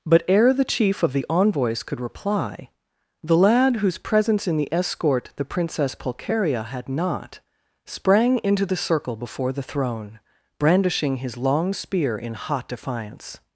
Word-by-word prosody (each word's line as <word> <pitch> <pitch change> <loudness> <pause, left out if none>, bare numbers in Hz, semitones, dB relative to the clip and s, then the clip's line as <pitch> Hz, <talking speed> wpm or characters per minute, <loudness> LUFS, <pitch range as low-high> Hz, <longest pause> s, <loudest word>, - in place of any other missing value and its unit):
But 165 +1 +6
ere 220 +7 +6
the 270 0 +1
chief 200 -6 +1
of - - +2
the 140 -1 -1
envoys 160 - +1
could - - -7
reply, 200 - -4 0.5
the 165 +1 +3
lad 240 +7 +5
whose 195 -5 0
presence 215 -1 +1
in 165 -3 +1
the 150 -2 -2
escort 160 -6 0
the 140 - -4
Princess 155 -3 -2
Pulcheria 135 - -2
had 125 +3 -9
not, 165 +7 -4 0.5
sprang 230 +6 +3
into 200 -1 +1
the 190 0 -1
circle 155 -9 -1
before 120 +3 -4
the 140 +1 -5
throne, 115 -6 -5 0.4
brandishing 155 -3 +2
his 125 -1 -7
long 145 +9 +1
spear 155 - -2
in 115 +1 -7
hot 125 +4 -5
defiance. 120 -3 -8
155 Hz, 155 wpm, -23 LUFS, 125-195 Hz, 0.5 s, But